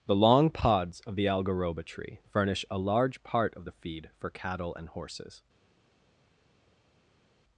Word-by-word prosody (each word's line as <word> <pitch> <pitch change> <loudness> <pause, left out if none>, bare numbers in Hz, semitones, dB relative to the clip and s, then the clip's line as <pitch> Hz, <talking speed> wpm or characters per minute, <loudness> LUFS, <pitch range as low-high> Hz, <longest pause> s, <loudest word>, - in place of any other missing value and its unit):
The 100 - +4
long 125 +9 +8
pods 90 - +1
of 110 -5 -9
the 100 0 +1
algaroba 90 -4 -1
tree - - -13
furnish 100 -2 0
a 95 - -3
large 120 +7 +1
part 115 -3 -1
of 90 - -16
the 90 - -12
feed 80 -2 -12
for - - -8
cattle 90 -2 -7
and 80 +1 -13
horses. - - -13
95 Hz, 145 wpm, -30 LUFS, 90-110 Hz, -, long